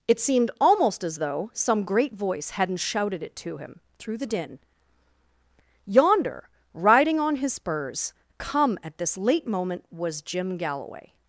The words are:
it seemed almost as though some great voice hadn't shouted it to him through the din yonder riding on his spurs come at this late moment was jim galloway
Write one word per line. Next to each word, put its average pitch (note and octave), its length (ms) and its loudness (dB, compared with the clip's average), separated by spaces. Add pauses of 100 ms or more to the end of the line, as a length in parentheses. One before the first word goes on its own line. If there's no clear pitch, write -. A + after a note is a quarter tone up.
it A#3 120 4
seemed A#3+ 400 4
almost D#4+ 440 4
as D#3+ 140 -4
though D3+ 360 -4
some G#3+ 300 0
great G3 300 0
voice F#3+ 380 -4
hadn't F#3 260 -2
shouted G3 460 -4
it - 140 -12
to E3 200 -8
him C#3 220 -14 (200)
through A3 180 -8
the A#3+ 100 -6
din E3 320 -4 (1300)
yonder B3 640 2 (240)
riding B3+ 460 4
on D4+ 180 0
his C4 160 -2
spurs D3+ 640 -4 (240)
come C#4 460 0
at D#3 140 -12
this - 200 -4
late A#3+ 300 0
moment F3+ 440 -4
was E3 300 -6
jim F#3 360 -6
galloway D3 560 -8 (140)